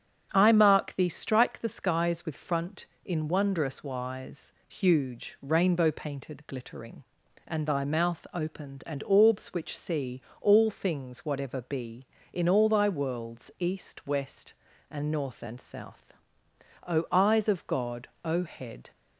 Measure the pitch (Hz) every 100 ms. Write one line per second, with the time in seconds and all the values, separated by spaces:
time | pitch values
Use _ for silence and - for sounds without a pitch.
0 | _ _ _ 196 214 214 208 196 - -
1 | 180 - - 214 247 - 226 - 185 165
2 | 170 170 - - - 170 175 - - _
3 | - 160 151 185 202 180 139 - 139 127
4 | 127 131 135 139 - _ _ - 190 160
5 | 131 120 - - 139 160 185 170 165 156
6 | 151 139 - 143 - 131 - 139 117 143
7 | - _ _ _ - 156 151 139 139 160
8 | 175 170 - 175 156 - 139 139 - 143
9 | - 196 220 214 - 175 - - - 160
10 | 127 127 - - - 208 220 - 190 147
11 | 127 123 156 139 139 131 - 131 117 117
12 | - _ - - 170 196 220 214 208 160
13 | 139 123 117 117 - _ 175 190 - -
14 | - 143 139 - - _ _ _ _ 151
15 | 151 156 135 - 135 120 - 123 107 -
16 | _ _ _ _ _ _ - - - 165
17 | 160 175 202 220 214 190 - 143 123 120
18 | - _ 160 170 180 - 120 120 - _
19 | _